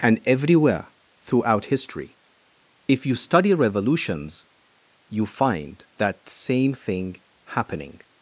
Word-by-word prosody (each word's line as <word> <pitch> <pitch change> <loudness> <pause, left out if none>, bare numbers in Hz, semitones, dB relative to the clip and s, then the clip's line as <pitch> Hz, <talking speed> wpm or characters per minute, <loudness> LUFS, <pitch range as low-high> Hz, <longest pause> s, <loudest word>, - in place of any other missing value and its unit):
And 110 -2 +5
everywhere 150 +4 +4 0.3
throughout 115 -4 +1
history, 135 -1 -4 0.7
if 135 0 +2
you 130 - +1
study 170 +11 +4
revolutions, 100 - 0 0.6
you 110 0 -2
find 100 - -2
that - - -2
same 130 +1 +1
thing 95 -7 -6 0.3
happening. 70 - -6
125 Hz, 100 wpm, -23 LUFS, 100-135 Hz, 0.7 s, And